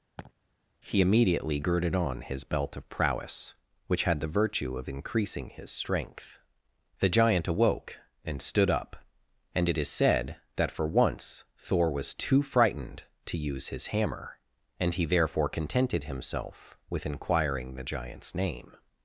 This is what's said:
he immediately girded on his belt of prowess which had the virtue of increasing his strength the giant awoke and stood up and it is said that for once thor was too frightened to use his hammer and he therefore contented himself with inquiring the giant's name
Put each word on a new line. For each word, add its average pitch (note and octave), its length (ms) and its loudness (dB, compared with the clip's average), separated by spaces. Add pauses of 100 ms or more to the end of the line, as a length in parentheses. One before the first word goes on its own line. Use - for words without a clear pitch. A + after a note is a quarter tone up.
(840)
he G2 160 2
immediately F#2 600 4
girded E2+ 360 2
on C#2 280 0
his C2+ 200 -6
belt C#2+ 320 -2
of C#2+ 140 -12
prowess - 640 -2 (340)
which - 180 0
had D#2+ 160 2
the D#2 140 -4
virtue C#2+ 420 0
of C2 100 -6
increasing C#2 640 -4
his - 200 -10
strength - 680 -4 (640)
the G2 80 4
giant G#2 400 4
awoke F2 480 0 (260)
and D2+ 180 -4
stood G2 300 4
up - 240 -2 (580)
and F2 140 2
it D#2+ 100 2
is D2 120 0
said D2 480 2 (180)
that D#2+ 160 0
for D#2+ 160 -2
once E2 560 0 (160)
thor E2+ 320 2
was C#2 240 -2
too - 260 2
frightened D2 600 0 (220)
to - 120 -4
use C#2+ 300 -2
his - 200 -4
hammer G#2 520 -4 (400)
and F2 160 0
he E2+ 100 2
therefore D#2 440 2
contented D#2+ 560 -2
himself C2 720 -6 (120)
with E2+ 160 -4
inquiring C#2+ 680 -2
the C2 80 -8
giant's A#1+ 500 -6
name E2+ 440 -4 (280)